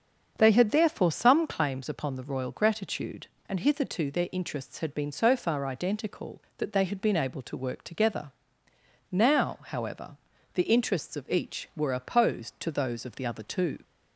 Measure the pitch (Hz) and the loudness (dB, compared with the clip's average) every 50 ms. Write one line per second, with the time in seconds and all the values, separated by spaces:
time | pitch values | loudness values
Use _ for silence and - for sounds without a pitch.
0 | _ _ _ _ _ _ _ - 214 220 196 233 240 214 285 302 339 302 - - | _ _ _ _ _ _ _ 4 6 6 8 6 6 6 6 4 4 4 2 2
1 | 190 165 - - - 240 277 330 330 - - - 156 139 135 135 131 - 139 - | 0 0 0 4 4 6 6 6 2 0 0 -2 0 0 0 -4 -6 -8 -6 -4
2 | - 143 135 131 131 147 139 131 127 127 131 - 214 220 214 - 180 - - - | -4 -4 -4 -4 -6 -4 -4 -2 -2 -4 -2 2 2 2 2 0 -6 -10 -6 -6
3 | 131 95 - - - _ _ _ _ - 202 180 185 277 294 - 285 - - - | -6 -6 -6 -10 -14 _ _ _ _ -6 -6 0 2 0 2 2 -2 -4 -2 -4
4 | 156 139 139 175 175 - - 185 180 - - 139 - - - - - 147 - 151 | -4 -2 0 -2 -2 -2 -2 -4 -4 -4 -6 -6 -8 -8 -8 -6 -6 -4 -2 -4
5 | 147 147 139 - 226 233 262 254 - - 151 143 139 135 131 - - 185 214 208 | -4 -4 -2 2 4 4 2 2 0 -2 -2 0 -2 -4 -4 -2 -2 -2 -2 -2
6 | - - - - - - - - _ _ _ - - 214 - 196 196 170 202 190 | -4 -8 -8 -8 -12 -12 -12 -14 _ _ _ -8 -6 -2 0 0 0 0 -2 0
7 | - 214 202 165 135 131 131 147 123 - - 139 127 127 - - _ - 160 - | 0 2 2 2 0 -2 -4 -8 -8 -8 -8 -6 -4 -6 -6 -8 _ -16 -2 0
8 | 214 220 208 - - 139 _ _ _ _ _ _ _ _ _ _ _ _ _ _ | 0 0 0 -4 -10 -10 _ _ _ _ _ _ _ _ _ _ _ _ _ _
9 | _ _ 185 180 220 262 302 285 170 123 - - - - - 127 113 107 - - | _ _ 2 4 4 4 4 2 2 0 -4 -10 -10 -6 -6 -4 -4 -4 -6 -8
10 | 69 - 139 _ _ _ _ _ _ _ _ - 170 - 233 247 233 - 202 160 | -12 -14 -14 _ _ _ _ _ _ _ _ -2 2 4 4 2 4 2 -2 -2
11 | - - - 143 127 - 180 180 120 - - - - _ _ 151 151 135 127 127 | -4 -6 -10 -10 -4 -2 -2 -2 -2 -2 -10 -12 -12 _ _ -2 -2 0 -2 -4
12 | - - - 240 233 160 - - 113 - _ _ - 170 143 151 135 127 120 113 | -6 2 2 4 4 4 0 -2 -10 -14 _ _ -6 -4 -2 -2 -2 -2 -4 -6
13 | - 123 - - 127 120 117 - 107 - - - 180 160 - - - _ _ _ | -8 -10 -8 -6 -6 -6 -6 -6 -10 -6 -2 -2 -2 -2 -2 -6 -12 _ _ _
14 | _ _ _ | _ _ _